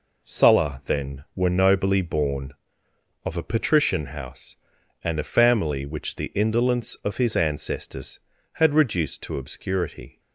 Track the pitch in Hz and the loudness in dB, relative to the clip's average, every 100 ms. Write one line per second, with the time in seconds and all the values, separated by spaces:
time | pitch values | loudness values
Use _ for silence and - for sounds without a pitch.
0 | _ _ - - 127 107 76 67 - 73 | _ _ -12 4 6 6 2 -4 -2 -2
1 | 69 69 - - 90 90 95 98 98 95 | -2 -8 -10 -2 0 4 4 4 2 0
2 | 87 78 71 69 69 - _ _ _ _ | 0 0 0 -2 -6 -12 _ _ _ _
3 | _ _ - 85 - 110 - 151 - 87 | _ _ -6 -6 -2 -2 2 2 2 -2
4 | 69 73 64 - - - _ _ _ _ | -4 -8 -10 -12 -16 -18 _ _ _ _
5 | 85 78 - - 120 120 80 69 69 76 | -4 -4 0 4 4 4 0 -2 -4 -6
6 | - - 78 - 110 110 123 123 - - | -6 -6 -4 0 2 2 2 0 -4 -6
7 | 107 - 120 104 80 73 - 71 - 69 | -4 0 0 2 0 -2 -4 -6 -6 -8
8 | 62 - _ _ _ - 160 147 131 90 | -10 -12 _ _ _ 0 2 4 2 0
9 | 76 - - 73 67 - - 95 85 - | -2 -4 -6 -6 -6 -8 -4 -2 -2 -6
10 | 60 _ _ | -16 _ _